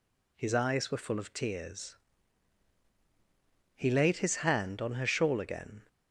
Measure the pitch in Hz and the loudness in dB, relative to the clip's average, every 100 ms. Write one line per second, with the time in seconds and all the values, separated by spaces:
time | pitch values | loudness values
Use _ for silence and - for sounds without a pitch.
0 | _ _ _ _ 113 120 127 135 - 135 | _ _ _ _ 2 2 2 0 0 -4
1 | - 107 101 - 117 92 85 90 - - | -2 -4 -4 -4 -4 -4 -8 -10 -14 -16
2 | _ _ _ _ _ _ _ _ _ _ | _ _ _ _ _ _ _ _ _ _
3 | _ _ _ _ _ _ _ _ 131 131 | _ _ _ _ _ _ _ _ 2 4
4 | 156 175 185 - 160 131 95 98 117 120 | 4 2 -2 0 2 2 0 -4 -4 -2
5 | 131 - 160 120 92 85 - 104 - _ | -2 2 2 2 -2 -8 -10 -16 -20 _
6 | _ | _